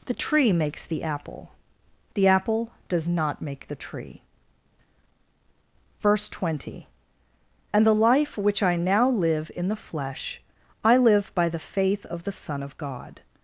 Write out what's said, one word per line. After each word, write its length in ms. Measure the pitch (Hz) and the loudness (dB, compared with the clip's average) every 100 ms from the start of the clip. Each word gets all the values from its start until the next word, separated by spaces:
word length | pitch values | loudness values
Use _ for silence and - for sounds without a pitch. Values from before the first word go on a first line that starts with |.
The 80 | - | -6
tree 360 | 240 - 302 254 | -4 0 2 4
makes 360 | 170 156 - - | 2 0 -4 -6
the 160 | 160 | -4
apple; 500 | 160 147 - - - _ _ _ _ _ _ | -4 -6 -8 -14 -16 _ _ _ _ _ _
the 120 | - 190 | 2 4
apple 460 | 190 - 220 226 _ _ | 4 2 -2 -4 _ _
does 180 | 170 160 | -2 0
not 360 | 175 151 - | -2 -2 -4
make 260 | 156 139 - | -8 -8 -10
the 80 | 151 | -12
tree. 460 | - 139 - - _ _ _ _ _ _ _ _ _ _ _ _ _ _ _ _ _ _ | -8 -10 -10 -16 _ _ _ _ _ _ _ _ _ _ _ _ _ _ _ _ _ _
VERSE 300 | 208 208 - | 2 2 -2
twenty. 580 | - 170 156 - - - _ _ _ _ _ _ _ _ | -6 -4 -4 -8 -12 -18 _ _ _ _ _ _ _ _
And 120 | 208 220 | 2 4
the 100 | 214 | 4
life 420 | 226 269 294 - | 4 4 2 0
which 260 | 202 202 | 0 2
I 140 | 190 175 | 0 0
now 320 | 175 202 254 | 0 2 2
live 420 | 233 165 156 156 - | 2 2 0 -4 -4
in 120 | 175 | -4
the 80 | 214 | -4
flesh 680 | - 156 135 135 - - _ _ _ _ 220 | -6 -6 -6 -8 -12 -12 _ _ _ _ 4
I 100 | 254 | 6
live 380 | 240 208 202 - | 6 4 2 -2
by 140 | 170 | 0
the 100 | 160 | -2
faith 460 | - - 190 202 - | -4 0 0 0 -4
of 180 | 170 | -8
the 80 | 180 | -6
Son 320 | - - 143 | -8 -8 -6
of 140 | 139 - | -8 -8
God. 420 | 147 131 135 - _ _ | -8 -8 -12 -18 _ _